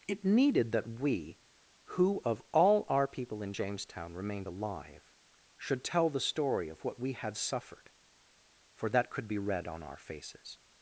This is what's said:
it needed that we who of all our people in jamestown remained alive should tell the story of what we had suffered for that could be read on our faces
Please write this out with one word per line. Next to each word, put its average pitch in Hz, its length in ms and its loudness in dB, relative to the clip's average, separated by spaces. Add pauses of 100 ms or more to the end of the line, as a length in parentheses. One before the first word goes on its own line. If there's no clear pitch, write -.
it 196 180 -4
needed 202 460 6
that 113 280 -2
we 107 380 0 (460)
who 190 400 2
of 117 280 -2
all 202 380 6
our 139 180 4
people 117 340 -6
in 101 120 -4
jamestown 95 640 -6
remained 98 340 -4
alive 87 680 -8 (420)
should - 280 -4
tell 165 260 2
the 139 100 -2
story 120 480 0
of 80 160 -12
what 120 160 -4
we 127 140 -2
had 107 220 -6
suffered - 540 -6 (840)
for 110 160 -2
that 120 200 4
could 120 160 -6
be 104 120 -2
read 98 300 -2
on 82 140 -8
our 71 140 -10
faces - 600 -14 (240)